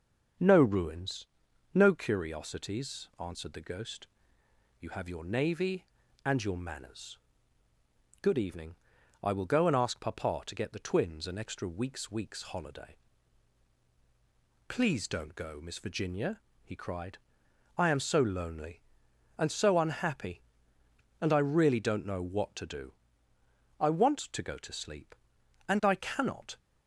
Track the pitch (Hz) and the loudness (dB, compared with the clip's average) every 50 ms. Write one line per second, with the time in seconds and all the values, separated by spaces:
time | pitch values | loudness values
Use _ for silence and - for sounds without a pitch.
0 | _ _ _ _ _ _ _ _ 180 190 196 175 139 107 98 95 85 78 80 85 | _ _ _ _ _ _ _ _ 8 8 10 10 10 8 6 2 0 0 -4 -8
1 | 92 - - - - _ _ _ _ _ _ _ _ _ - 185 202 196 170 - | -10 -10 -10 -12 -16 _ _ _ _ _ _ _ _ _ 4 6 6 6 6 2
2 | - - 107 95 82 80 78 78 - - - 92 - - 98 117 139 - - - | 0 0 0 0 0 -4 -6 -8 -8 -8 -10 -8 -6 -6 -6 -6 -6 -8 -10 -12
3 | - - _ - 90 87 85 - - 80 - 87 80 - 92 90 110 - - - | -14 -16 _ -10 -10 -10 -8 -10 -10 -10 -12 -12 -10 -8 -8 -8 -8 -10 -12 -14
4 | - _ _ _ _ _ _ _ _ _ _ _ _ _ _ _ - 107 - 101 | -16 _ _ _ _ _ _ _ _ _ _ _ _ _ _ _ -12 -10 -8 -8
5 | 92 90 87 80 80 87 104 123 143 165 170 151 185 190 190 180 _ _ _ _ | -8 -8 -8 -8 -6 -4 -2 0 0 0 0 -2 -2 -4 -4 -6 _ _ _ _
6 | _ _ _ _ _ 139 139 127 107 104 90 87 87 87 78 71 64 64 - - | _ _ _ _ _ 0 0 2 0 -2 -4 -4 -6 -8 -10 -12 -14 -16 -16 -16
7 | - - - _ _ _ _ _ _ _ _ _ _ _ _ _ _ _ _ _ | -16 -16 -16 _ _ _ _ _ _ _ _ _ _ _ _ _ _ _ _ _
8 | _ _ _ _ - 196 190 135 101 90 80 85 80 80 85 _ _ _ _ _ | _ _ _ _ 0 2 2 2 -2 -2 -6 -10 -12 -12 -16 _ _ _ _ _
9 | _ _ _ _ - 101 101 98 95 87 143 151 175 175 147 127 123 117 - _ | _ _ _ _ -2 0 0 0 0 2 2 4 4 4 4 4 2 0 -2 _
10 | - 113 - - - 117 87 71 - - - 92 107 - - 107 _ - - 170 | -6 -6 -6 -2 -2 -2 -2 -2 -8 -10 -8 -6 -8 -6 -8 -12 _ 2 2 2
11 | 120 87 80 76 76 90 90 104 113 - - - 107 92 82 92 123 135 135 - | 2 2 -4 -8 -8 -8 -6 -8 -8 -8 -8 -8 -8 -8 -4 -4 -6 -6 -6 -10
12 | - - 101 113 98 - - - - - - 92 76 69 - - - - - _ | -12 -6 -6 -8 -8 -8 -12 -14 -12 -10 -10 -10 -10 -10 -14 -16 -16 -18 -20 _
13 | _ _ _ _ _ _ _ _ _ _ _ _ _ _ _ _ _ _ _ _ | _ _ _ _ _ _ _ _ _ _ _ _ _ _ _ _ _ _ _ _
14 | _ _ _ _ _ _ _ _ _ _ _ _ _ _ - - 254 220 156 107 | _ _ _ _ _ _ _ _ _ _ _ _ _ _ 0 2 4 4 4 2
15 | - - - 87 76 80 - - 87 78 76 73 80 87 - - - 104 - - | -2 -4 -4 -4 -4 -8 -8 -8 -8 -8 -8 -10 -10 -10 -12 -8 -10 -8 -4 -4
16 | 101 90 90 95 120 180 220 - _ _ _ _ _ - 92 - - - 90 87 | -4 -4 -4 -4 -4 -4 -4 -6 _ _ _ _ _ -16 -14 -10 -8 -8 -6 -6
17 | 85 95 - - _ _ _ _ _ _ _ _ _ _ _ - 175 170 151 135 | -8 -10 -14 -18 _ _ _ _ _ _ _ _ _ _ _ 2 4 4 4 2
18 | - - - 160 131 107 92 90 85 82 82 78 76 78 - _ _ _ _ _ | 2 2 4 4 4 4 2 -2 -4 -4 -6 -8 -10 -10 -12 _ _ _ _ _
19 | _ _ _ _ _ _ _ - 160 151 - - - 208 185 170 160 160 147 - | _ _ _ _ _ _ _ -2 -2 -2 0 2 4 4 6 6 4 2 0 -2
20 | - 165 139 - - 92 90 - _ _ _ _ _ _ _ _ _ _ _ _ | -4 -4 -4 -4 -8 -8 -8 -10 _ _ _ _ _ _ _ _ _ _ _ _
21 | _ _ _ _ 170 160 156 147 143 143 147 170 160 147 123 117 104 117 107 104 | _ _ _ _ 2 4 4 4 4 4 4 6 6 6 6 4 2 2 0 0
22 | - 98 98 92 90 90 92 104 101 - _ - 92 78 - 71 65 64 _ _ | -2 -2 -4 -4 -4 -2 0 -2 -2 -2 _ -12 -10 -8 -8 -10 -10 -12 _ _
23 | _ _ _ _ _ _ _ _ _ _ _ _ _ _ _ _ 160 151 160 165 | _ _ _ _ _ _ _ _ _ _ _ _ _ _ _ _ 0 2 4 4
24 | 220 285 302 - - - - - - - 71 - - - - - - - 76 73 | 4 4 4 0 -6 -8 -8 -8 -8 -8 -10 -10 -12 -12 -12 -12 -10 -10 -12 -14
25 | - _ - _ _ _ _ _ _ _ _ _ _ - 196 208 214 196 190 - | -14 _ -20 _ _ _ _ _ _ _ _ _ _ 0 0 4 4 2 2 2
26 | - - - - 269 - - - - - - _ _ _ _ _ _ | -2 -4 -2 0 0 0 -2 -4 -12 -16 -18 _ _ _ _ _ _